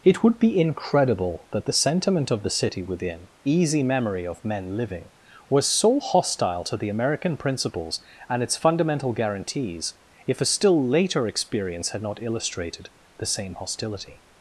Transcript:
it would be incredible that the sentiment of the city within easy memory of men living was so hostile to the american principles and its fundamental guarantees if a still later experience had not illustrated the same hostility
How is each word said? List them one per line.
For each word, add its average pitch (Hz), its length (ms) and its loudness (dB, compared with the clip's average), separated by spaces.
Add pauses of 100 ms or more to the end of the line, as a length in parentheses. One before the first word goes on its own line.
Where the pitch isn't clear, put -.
it 185 200 6
would 226 160 6
be 226 200 4
incredible 127 920 2
that 104 140 -4
the - 80 -2
sentiment 165 580 2
of 113 100 0
the 107 80 -2
city - 320 -2
within 90 460 -6 (160)
easy 156 400 2
memory 117 420 0
of 87 180 -8
men 98 320 -4
living 95 340 -6 (380)
was 139 200 4
so 247 320 4
hostile 95 640 0
to - 140 -6
the 107 120 -4
american 135 480 -2
principles 87 640 -4 (280)
and 123 140 -2
its 117 160 -2
fundamental 160 560 0
guarantees 101 800 -4 (320)
if 127 140 -2
a 131 60 2
still 160 420 4
later 147 400 2
experience 92 640 -4
had 104 140 -6
not 104 200 -6
illustrated 107 720 -6 (260)
the - 80 -6
same 95 300 -4
hostility - 680 -8 (180)